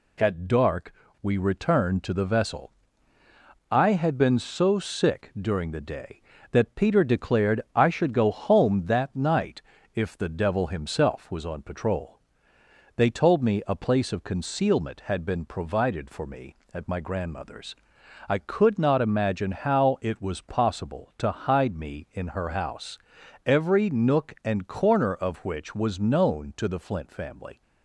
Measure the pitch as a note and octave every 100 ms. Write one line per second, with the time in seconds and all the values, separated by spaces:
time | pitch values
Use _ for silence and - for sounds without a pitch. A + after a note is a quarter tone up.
0 | _ - G#2+ E2+ F2+ A#2+ A#2+ F2 - _
1 | _ _ G#2 G2+ F#2+ F#2+ - C3 F2+ F#2+
2 | - F2+ F#2+ A2+ A2 - - _ _ _
3 | _ _ _ _ - _ _ B2 F#3+ F#3+
4 | E3 C3 C3 B2 - - F3+ G3+ - -
5 | E3+ - - G#2 G2 G2 E2+ D#2 D2 C#2+
6 | - - _ - - B2 A2+ - G#3+ G#3
7 | C#3 A#2 - A#2 G#2 A2 - - D3+ -
8 | D#3 A#2+ G#2+ - - G#3+ G#2+ G2+ E3+ A#2+
9 | C3+ C3 C#3+ D#3 D#2+ - _ _ _ -
10 | G#2+ - F2+ D#2+ G#2 F#2+ E2+ F2 D2+ -
11 | C#3+ - - E2 D#2+ D2+ - D#2+ A2+ E2
12 | - _ _ _ _ _ _ _ _ -
13 | A#2+ - D#3+ F3 A#2+ G2+ - G2 - C3
14 | B2 F#2 - F#2 - - G3+ E3 D2+ C2
15 | - F#2+ E2 F2 D#2+ - E2 G#2 B2 E2+
16 | C#2 - D2 F#2 - _ _ F2 E2+ F2+
17 | D#2+ F#2+ F2 C#2+ - - - - _ _
18 | - - - G2+ - - A3 G3+ D3+ C3
19 | A2+ G#2 G2+ F#2+ G2 F2+ C#3+ C3+ C3+ C3+
20 | A2+ A2 F#2+ F2 - - A#2 - D2+ -
21 | - - A2 - - C3+ C3 D#2+ D2+ D2
22 | - - F2+ F#2+ E2+ F#2 E2 A#2 - -
23 | _ - - - - C#3+ E3 G3 G#3 B2+
24 | A#2 D3 - - A2+ G#2 F2+ - G3+ A3+
25 | G#2+ F2+ F#2 F2 G2+ D#2 - G#2 A2 F#2
26 | G#2 D3 F#3 D#2 D2 - G#2 F2+ - F#2+
27 | - - D2 A#1+ - - _ _